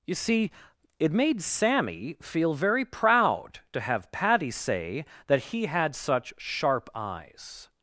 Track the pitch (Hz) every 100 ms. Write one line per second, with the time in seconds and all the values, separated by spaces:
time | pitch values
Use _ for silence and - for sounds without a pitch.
0 | - 170 - 226 214 - - _ _ _
1 | 156 190 302 240 160 - 220 269 120 82
2 | 120 - - 165 165 147 196 247 262 -
3 | 220 240 196 95 - - _ 127 117 113
4 | - - 202 233 139 - - 95 82 120
5 | 156 - - 139 - 233 208 170 156 135
6 | - 127 - - - - 147 127 - 113
7 | 104 85 78 - - - - _